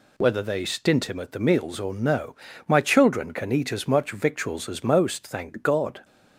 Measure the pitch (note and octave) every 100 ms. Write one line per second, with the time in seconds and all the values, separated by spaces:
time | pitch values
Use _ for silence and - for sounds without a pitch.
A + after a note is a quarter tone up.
0 | _ _ B2+ G#2 G#2 G2 F2+ - - D3
1 | - - - G2 A#2+ D#3+ D#2+ F2+ G2 G2
2 | B2+ C#3 - - - - - D3+ - -
3 | C4 A#2+ E2 - G2 C#3 C3 G#2+ - C#3
4 | C#3+ G#2+ D3+ - G#2 D#2+ - F2 A2+ D#3+
5 | D#3+ - - F#2+ E2 G#2+ - D3+ C#3 -
6 | _ _ _